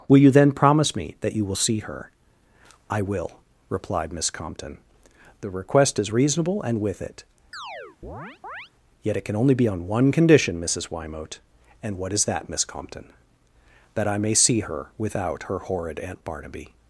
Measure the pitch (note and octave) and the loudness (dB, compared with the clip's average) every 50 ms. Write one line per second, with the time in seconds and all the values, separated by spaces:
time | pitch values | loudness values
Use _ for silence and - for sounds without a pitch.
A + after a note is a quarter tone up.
0 | _ - C#3 C#3 C#3+ C#3 B2+ C#3+ C#3+ C#3+ C3+ - D3 C#3+ D3 D#3 D3 - - G2+ | _ 8 8 10 10 10 10 10 8 8 4 6 4 6 6 4 2 0 -2 -6
1 | D#2 - - _ - G#2+ G#2+ G#2+ G#2 F#2+ G2 - - - A2+ G#2 - - D2 B1+ | -8 -8 -10 _ -6 -4 -2 -2 -2 -2 -2 -2 0 -2 -2 -2 -4 -8 -12 -12
2 | A#1+ - _ _ _ _ _ _ _ _ _ _ _ - - _ _ _ G2+ G#2+ | -14 -16 _ _ _ _ _ _ _ _ _ _ _ -20 -20 _ _ _ -2 -2
3 | G2 F#2+ G2+ F2+ D#2+ - - - _ _ _ _ _ _ G2+ F#2 - - G2+ E2+ | -2 -2 -4 -4 -6 -8 -10 -16 _ _ _ _ _ _ -6 -6 -4 -4 -4 -4
4 | D#2+ E2 F2+ E2 D#2+ - - - F2 D#2+ E2+ - - C#2+ D2+ - _ _ _ _ | -4 -4 -6 -6 -6 -6 -6 -6 -12 -12 -12 -12 -14 -14 -16 -18 _ _ _ _
5 | _ - _ _ - - _ _ - G2+ F#2 F#2 F#2 - - C#3 C#3+ - - - | _ -20 _ _ -20 -20 _ _ -12 -8 -8 -8 -6 4 4 4 4 6 2 -2
6 | G#2 F#2+ G#2+ A#2 C3+ D3 C#3 E3 D#3+ E3+ F#3+ G#3 - A#2+ A#2 G#2+ G#2 G2+ F2+ - | -2 0 2 2 2 2 2 0 -2 -2 -2 -4 -2 -2 -2 0 0 -2 -4 -4
7 | - - - - - _ _ _ _ _ - - A#5 A5+ E5 C#5 - - - _ | -10 -12 -12 -18 -20 _ _ _ _ _ -16 -14 -14 -14 -14 -14 -16 -18 -18 _
8 | - - - - - - D#4 _ - G4+ D5 - - _ _ _ _ _ _ _ | -16 -14 -14 -12 -14 -14 -16 _ -16 -14 -14 -14 -16 _ _ _ _ _ _ _
9 | _ G#2+ G2+ G2 - - G#2 G#2 B2 C#3+ C3 A#2+ B2 A2 G2 F2 E2+ F2+ G#2 A#2 | _ -4 -4 -4 -4 -4 -2 0 2 2 4 4 2 0 0 -4 -6 -4 0 2
10 | C3 C#3 C3+ E3 E3 D#3+ D#3 C3+ - - F2+ E2+ E2+ E2 - F2+ - - - E2 | 2 2 4 4 6 8 8 6 6 0 -4 -6 -6 -6 -6 -6 -6 -8 -10 -10
11 | D#2 D#2 D#2 D#2 D#2 - - - _ _ _ _ _ _ - _ - A2 G2+ F2+ | -10 -10 -12 -12 -12 -14 -16 -20 _ _ _ _ _ _ -20 _ -10 -8 -6 -6
12 | F#2+ F#2+ G2 G2+ - - G2 D#2+ - - E2 D#2 - - - D2 - - - - | -6 -4 -2 -2 -2 -2 -2 -4 -6 -8 -6 -6 -6 -6 -8 -14 -14 -12 -16 -16
13 | - - - _ _ _ _ _ _ _ _ _ _ _ _ _ _ _ _ A2 | -18 -18 -20 _ _ _ _ _ _ _ _ _ _ _ _ _ _ _ _ -2
14 | G#2 G#2 G2+ G#2 G#2 G#2+ A2 - - - B2 A2 G2 - D#2 C#2+ C2+ - _ - | -2 0 0 0 0 0 2 2 4 2 2 -2 -4 -6 -10 -10 -10 -12 _ -8
15 | A2 G#2 - G#2+ F#2 E2 D2 - - - G2+ F2+ - - F#2+ F2+ E2+ E2 D#2 - | -8 -6 -4 -4 -4 -4 -6 -8 -6 -6 -8 -8 -4 -6 -6 -6 -6 -8 -8 -10
16 | E2+ F2+ F#2 _ _ - D#2+ D2 C#2+ - - D2+ - - _ _ _ | -10 -12 -12 _ _ -12 -12 -10 -12 -14 -14 -16 -16 -18 _ _ _